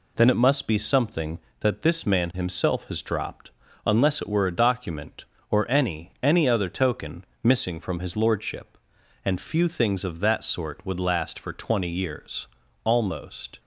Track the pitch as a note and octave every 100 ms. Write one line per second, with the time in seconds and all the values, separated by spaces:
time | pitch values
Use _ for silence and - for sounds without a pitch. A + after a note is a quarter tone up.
0 | _ - A#2+ A2 B2+ C#3+ - G#2 - C3+
1 | A#2 - D#2 E2 _ _ G#2+ G2+ D#3+ E3
2 | G#2 F#2+ F2 F#2 F2+ - D#3 B2+ - E2+
3 | - D#2 D2 - - _ _ - - G#2+
4 | D3 - - G2+ F#2+ F2 A#2+ B2 - D#2
5 | D2+ - - _ _ G#2+ - C#3 A#2+ D#2
6 | E2 _ C3+ F3 C#3 A#2 F#2 - C3 A#2
7 | D#2 E2 - _ A#2 B2+ - E2 - F2
8 | F2+ G#2+ A2+ G#2 - - - _ _ _
9 | _ _ G2 F#2 - D#3+ E3+ - A2 G2
10 | F#2 D#2+ G#2 A2 - - D#2+ C#2+ F#2 F2+
11 | F#2 F2 D#2+ - F2 - - G#2+ F2+ F2
12 | F2+ D2 - - - _ _ _ A2 A#2+
13 | G#2 D2+ - - - -